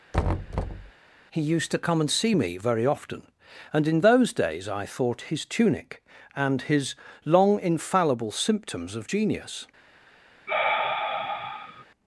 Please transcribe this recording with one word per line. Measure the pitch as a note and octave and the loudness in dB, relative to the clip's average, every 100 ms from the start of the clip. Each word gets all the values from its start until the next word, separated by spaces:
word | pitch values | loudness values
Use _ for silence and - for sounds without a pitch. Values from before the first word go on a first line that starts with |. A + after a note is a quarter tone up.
| _ - - - - - - - - - - - - | _ 0 2 -2 -2 -4 -4 -10 -16 -20 -20 -20 -6
He | E3+ | -2
used | D3+ E3 - | 0 0 0
to | F3 | -2
come | - E3 | 0 2
and | D3+ | 2
see | - A3+ | 0 2
me | F#3+ F#2 F2+ | 2 2 0
very | A2+ A2+ B2 | 0 2 2
often, | C#3+ - - - _ - - - | 0 -6 -12 -14 _ -20 -20 -2
and | D3+ D3+ | 0 2
in | D#3+ | 4
those | G3+ B3+ A#3 | 6 6 4
days | - F2 D#2+ G2 | 2 -2 -2 -6
I | G2+ | -6
thought | G2 - B2 A#2 - | -8 -2 -2 -2 -6
his | D#3 | -8
tunic | - - A3+ F#2+ - - _ - - - | -4 2 2 2 -4 -20 _ -20 -14 -4
and | C#3 C3+ | 0 0
his | - D3+ C3 - - - | 2 0 0 -10 -18 -12
long | D3 F3 G3 G#3 | 2 4 6 2
infallible | F3+ E3 - F#3+ E3 A#2+ A2 | 0 -2 2 2 2 0 -2
symptoms | - - G#3+ - F#2+ F2 | -2 0 0 -2 -10 -8
of | A2 A2 | -10 -4
genius. | G3+ G#3+ E2+ - - - _ - - - - - - - - - - - - - - - - - - - - - _ | 0 0 -2 -6 -14 -16 _ -20 -20 -20 -20 -20 -18 -6 -2 0 0 -2 -4 -6 -6 -6 -8 -10 -14 -18 -20 -20 _